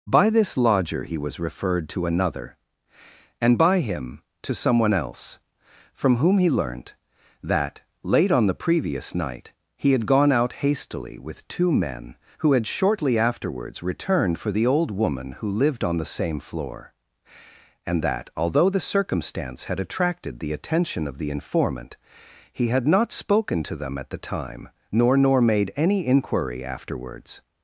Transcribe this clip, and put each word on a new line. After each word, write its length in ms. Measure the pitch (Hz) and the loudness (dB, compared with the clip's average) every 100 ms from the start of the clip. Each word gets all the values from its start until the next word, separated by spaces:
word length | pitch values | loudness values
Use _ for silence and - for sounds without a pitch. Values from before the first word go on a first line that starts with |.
| - | 4
By 240 | 139 208 | 4 4
this 260 | 220 202 - | 4 2 2
lodger 460 | 120 101 85 76 | 4 4 2 -4
he 140 | 60 78 | -4 -4
was 220 | 71 71 | -4 -4
referred 480 | 82 - 95 90 80 | -6 -4 -2 -2 -2
to 180 | - 85 | -4 0
another, 500 | 87 92 69 60 _ _ _ _ _ - - _ _ | 0 0 -2 -12 _ _ _ _ _ -20 -20 _ _
and 180 | 120 113 | 2 4
by 240 | 170 190 | 4 2
him 400 | 120 82 64 69 _ _ | 0 -4 -6 -12 _ _
to 120 | - | -8
someone 400 | 123 139 117 110 | -2 2 4 4
else, 440 | 95 64 - - - _ _ _ - _ | 2 -2 -8 -16 -18 _ _ _ -20 _
from 220 | _ 135 120 | _ 2 4
whom 220 | 160 202 | 4 4
he 120 | 180 | 4
learnt, 440 | 120 67 64 - - _ _ _ _ | 2 0 -6 -12 -20 _ _ _ _
that, 380 | 80 90 71 - _ _ | -2 0 0 -8 _ _
late 300 | 90 123 190 | 2 2 4
on 140 | 139 104 | 4 4
the 80 | |
previous 600 | 87 - 170 92 67 - | 2 0 0 0 -6 -4
night, 380 | 90 73 60 - _ _ _ | -4 -4 -6 -16 _ _ _
he 160 | 139 | 2
had 140 | 131 110 | 2 4
gone 260 | 135 147 | 4 4
out 220 | 127 123 | 2 0
hastily 640 | - 143 143 - 73 58 57 | 0 -2 -2 -6 -8 -8 -10
with 280 | 67 - _ | -10 -12 _
two 220 | - 175 | -2 2
men, 460 | 131 76 60 60 - _ _ | 2 0 -6 -12 -16 _ _
who 160 | 156 | 2
had 120 | 131 110 | 2 0
shortly 520 | - 190 214 143 113 | 0 0 2 0 2
afterwards 640 | 117 120 87 64 58 - | 0 0 -6 -6 -10 -6
returned 560 | 87 82 - 185 98 82 | -6 -4 0 2 2 0
for 140 | 110 | -2
the 140 | 98 120 | 0 2
old 240 | 147 156 | 2 -2
woman 440 | 98 101 69 65 | 0 0 -2 -8
who 160 | 67 107 | -6 -4
lived 340 | 101 143 131 | 0 0 0
on 140 | 92 85 | -2 -2
the 80 | 78 | -4
same 340 | - 90 76 | -4 -2 -4
floor; 540 | - 82 69 55 - _ _ _ _ - - - _ _ - | -6 -8 -6 -10 -16 _ _ _ _ -20 -20 -20 _ _ -4
and 160 | 85 | 0
that, 280 | 76 60 - - | 0 -2 -6 -4
although 340 | 85 107 185 | 0 2 2
the 100 | 180 | 0
circumstance 840 | - 196 190 90 - - 67 64 | -2 -2 0 -2 -2 -6 -8 -10
had 140 | - 90 | -6 -4
attracted 600 | 95 - 180 - - 58 | -4 -2 -2 -2 -10 -6
the 140 | 76 | -6
attention 520 | 76 - 160 175 - 73 | -6 -2 0 0 -2 -4
of 120 | 67 | -4
the 120 | 76 | -4
informant, 680 | 73 - 170 117 64 60 - _ - - - _ | -4 -2 0 0 -2 -10 -20 _ -20 -20 -20 _
he 140 | - 120 | -4 0
had 200 | 127 123 | 2 2
not 240 | 190 226 | 2 0
spoken 500 | - - 208 214 85 | -6 0 0 2 -2
to 140 | 76 76 | -2 -6
them 220 | 69 67 | -6 -6
at 120 | 64 | -6
the 80 | - | -10
time, 520 | - 87 65 58 57 _ _ | -6 -6 -6 -10 -16 _ _
nor 280 | 110 120 139 | 2 4 4
nor 240 | 135 131 | 4 4
made 320 | 117 104 101 - | 4 4 0 0
any 300 | 170 208 127 | 0 0 2
inquiry 580 | 135 - 101 67 62 | 2 2 -2 -2 -6
afterwards. 800 | 65 65 - 65 62 57 - - _ _ | -8 -8 -8 -8 -8 -12 -14 -18 _ _